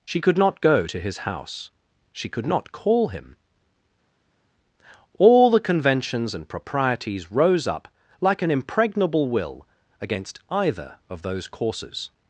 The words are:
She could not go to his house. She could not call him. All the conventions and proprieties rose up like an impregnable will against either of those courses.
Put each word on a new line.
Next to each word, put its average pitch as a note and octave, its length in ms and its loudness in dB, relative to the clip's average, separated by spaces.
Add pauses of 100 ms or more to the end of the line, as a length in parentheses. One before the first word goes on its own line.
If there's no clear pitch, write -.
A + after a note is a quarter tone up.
She - 160 -4
could F3 160 2
not G3 240 2
go C3 260 4
to F2 160 -6
his F#2 180 -6
house. - 520 -8 (420)
She - 160 -10
could A#2 180 -6
not D#3+ 240 -2
call A3 380 0
him. C2 280 -12 (1800)
All A#3+ 320 8
the A3 100 4
conventions C3 760 0
and D#2+ 140 -10
proprieties G#2 840 -4
rose E3 360 2
up D#2+ 200 -6 (320)
like F#3+ 220 0
an E3+ 100 0
impregnable D#3+ 760 0
will D#2+ 360 -4 (360)
against F#2+ 380 -8 (100)
either C3 480 -4 (100)
of F2 140 -10
those F#2 260 -6
courses. - 640 -6 (200)